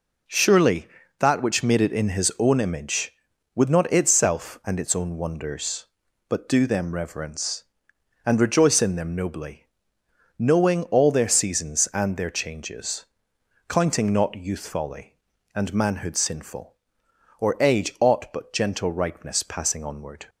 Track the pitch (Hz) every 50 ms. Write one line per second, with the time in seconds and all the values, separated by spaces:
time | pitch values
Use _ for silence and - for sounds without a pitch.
0 | _ _ _ _ _ _ - - - - 202 185 170 120 90 82 - _ - -
1 | _ _ _ _ - 139 147 - 123 117 107 - - 120 117 110 110 104 - 110
2 | 110 104 92 95 92 - - - 113 127 135 131 110 92 85 73 73 73 - -
3 | - - _ _ _ _ _ _ _ _ _ 120 127 131 151 175 180 - - 175
4 | 175 - - - - 98 85 82 - - - - _ 104 95 87 85 - - 92
5 | 90 87 85 82 87 85 80 78 78 76 71 67 - - - - - _ _ _
6 | _ _ _ _ _ _ 110 98 - - 135 127 131 127 110 95 87 85 85 87
7 | 85 - - 78 78 76 76 78 - - - - _ _ _ _ _ _ _ _
8 | _ _ _ _ _ 117 117 110 117 117 - 156 160 151 - - 120 98 90 85
9 | 82 82 85 90 92 90 80 80 76 73 69 _ _ _ _ _ _ _ _ _
10 | _ _ _ _ _ _ _ - 117 127 156 175 180 180 175 175 - - - 127
11 | 143 147 135 135 117 104 - - - 98 87 - 87 76 73 - - - - 98
12 | 101 98 92 87 90 85 - - - 82 80 78 76 - - - - - - -
13 | - _ _ _ _ _ _ _ _ _ _ _ _ _ - 175 170 165 - -
14 | 110 101 101 104 104 - - 98 90 95 98 - - - - 85 78 71 69 67
15 | - _ _ _ _ _ _ _ _ _ _ 104 101 85 95 107 107 104 98 92
16 | - 87 78 - - - 80 78 78 - - 71 - - _ _ _ _ _ _
17 | _ _ _ _ _ _ _ _ 110 107 - - 139 143 131 107 92 - - _
18 | 120 127 120 - - - - - - - - - 107 104 92 - 98 90 82 87
19 | 90 85 - - - - - - - _ - 82 80 - - 80 78 76 73 73
20 | 73 71 73 73 - - _ _